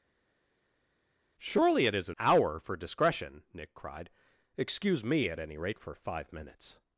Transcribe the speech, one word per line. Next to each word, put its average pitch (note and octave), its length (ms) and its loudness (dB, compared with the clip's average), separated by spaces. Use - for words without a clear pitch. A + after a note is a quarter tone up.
"Surely D#4 480 4
it G#2 80 2
isn't F2+ 260 -4
hour A2+ 400 4
for G2 160 -6
discretion!" E2 760 -2
Nick - 220 -14
cried. D#2 380 -12
"Excuse D#3+ 440 0
me B2+ 280 0
at D#2+ 80 -8
any D#2+ 180 -8
rate F2+ 220 -6
for - 160 -12
five D#2+ 360 -8
minutes." - 500 -14